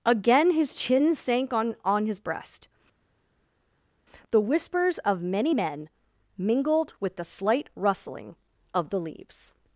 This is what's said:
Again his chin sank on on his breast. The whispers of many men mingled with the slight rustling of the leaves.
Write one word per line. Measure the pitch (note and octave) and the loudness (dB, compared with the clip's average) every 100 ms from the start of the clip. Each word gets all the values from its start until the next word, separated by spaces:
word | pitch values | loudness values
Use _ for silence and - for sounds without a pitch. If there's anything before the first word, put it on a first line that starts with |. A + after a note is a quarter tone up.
Again | - A#3 A#3 C4 F4 | 2 2 4 6 6
his | D#4+ D4 | 4 0
chin | - - C4 D4+ | -2 2 4 4
sank | D#4+ - B3 C4 | 2 0 -2 0
on | A3+ A3+ A3 | -2 -2 -4
on | - G#3 G#3+ | -2 0 -2
his | G3 | -4
breast. | - - - - - _ _ _ _ _ _ _ _ _ _ _ _ _ _ - _ | -6 -8 -8 -12 -14 _ _ _ _ _ _ _ _ _ _ _ _ _ _ -20 _
The | A3 | 2
whispers | G#3+ D#4 - F4+ F4+ - | 4 0 0 0 0 0
of | G3+ F#3 | -2 -2
many | F3 F#3+ C#4 | -2 0 0
men | C4+ E3 D3 D#3 _ _ _ _ - | 0 -2 -6 -14 _ _ _ _ -4
mingled | F#3+ B3 C#4 D#4 D#4+ - | 0 0 2 0 0 -6
with | F#3+ | -8
the | - | -6
slight | E3+ - G3 C4 - - | -8 -2 0 0 -2 -2
rustling | G3 F#3+ - C3 G#2 - _ _ _ | -2 0 -6 -10 -14 -18 _ _ _
of | F3+ F#3+ | -4 -2
the | G3 | -4
leaves. | E3 - - - - _ _ | -4 -10 -16 -12 -12 _ _